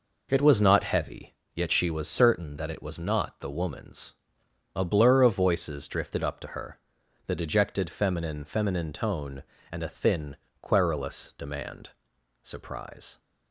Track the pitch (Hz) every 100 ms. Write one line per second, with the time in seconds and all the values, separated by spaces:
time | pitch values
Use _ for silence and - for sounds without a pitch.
0 | _ _ _ 135 147 110 101 101 - 90
1 | 78 - - _ _ - 87 - 87 78
2 | 76 - 120 - 78 73 78 78 73 -
3 | 87 107 78 _ 71 73 90 62 - -
4 | - _ _ _ _ _ _ 95 87 101
5 | 120 131 127 98 92 87 - 71 - 85
6 | 76 87 78 - 73 - 55 - _ _
7 | _ _ - 85 82 104 101 - 90 -
8 | 98 90 80 73 71 110 104 90 80 -
9 | 110 82 71 67 - _ _ 85 80 -
10 | 113 87 73 71 _ _ - 104 87 76
11 | 67 - - - 71 71 50 50 50 _
12 | _ _ _ _ - 73 - 62 50 -
13 | - - _ _ _